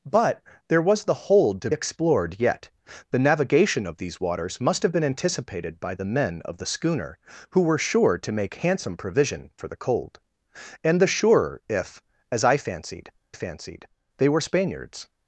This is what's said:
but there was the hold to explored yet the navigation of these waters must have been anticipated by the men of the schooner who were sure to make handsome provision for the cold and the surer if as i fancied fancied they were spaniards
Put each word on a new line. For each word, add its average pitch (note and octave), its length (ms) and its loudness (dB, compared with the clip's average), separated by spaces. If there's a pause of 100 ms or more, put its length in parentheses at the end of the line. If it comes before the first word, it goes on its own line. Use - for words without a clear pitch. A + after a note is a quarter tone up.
but G3 320 2 (260)
there E3 140 4
was G#3 220 2
the - 260 -2
hold B2 320 6
to C#3 100 -4
explored C3+ 680 0
yet - 320 -2 (400)
the B2+ 80 0
navigation C#3+ 680 4
of E2 140 -8
these F2 200 -8
waters F2 400 -4
must D3 220 0
have G3 100 0
been E3 140 0
anticipated A#2 760 -6
by F2+ 140 -6
the G2 140 -8
men G2+ 400 -2
of F2 100 -10
the F#2 80 -10
schooner B2 540 -4 (320)
who F#3 100 2
were D#3+ 160 2
sure D3 400 2
to - 160 -6
make G#2 220 -4
handsome F3 420 -2
provision F#2 580 -2
for - 140 -12
the E2 80 -12
cold - 440 -4 (640)
and E3+ 200 4
the F#3 100 2
surer B2 560 2
if F#2+ 320 -4 (300)
as A2+ 120 -2
i B2+ 140 4
fancied F2 540 -10 (200)
fancied E2+ 560 -12 (320)
they C#3 100 4
were D3+ 140 0
spaniards B2+ 680 -6 (200)